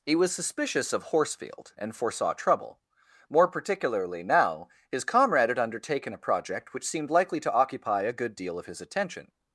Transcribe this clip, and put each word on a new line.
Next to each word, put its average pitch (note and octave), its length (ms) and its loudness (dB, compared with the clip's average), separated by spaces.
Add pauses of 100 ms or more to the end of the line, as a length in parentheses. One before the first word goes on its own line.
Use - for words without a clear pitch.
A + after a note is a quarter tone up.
He D3+ 100 2
was F3 180 2
suspicious E3+ 600 -2
of G#2 100 0
Horsfield, - 720 -2
and G#2+ 180 -8
foresaw G#2 380 -2
trouble, - 460 0 (500)
more E3 200 6
particularly G#2 760 -2
now F#2+ 460 2 (220)
his C3 140 -4
comrade F#3+ 440 4
had B2 100 0
undertaken A#2 540 -4
a F#2 60 -12
project F#2 560 -4
which - 120 -8
seemed D3+ 240 -6
likely E3+ 300 2
to D3+ 120 -2
occupy A#2 500 2
a A2+ 100 0
good A#2 220 -4
deal F2 240 -6
of E2+ 80 -10
his F2+ 140 -12
attention. F3 500 -6 (240)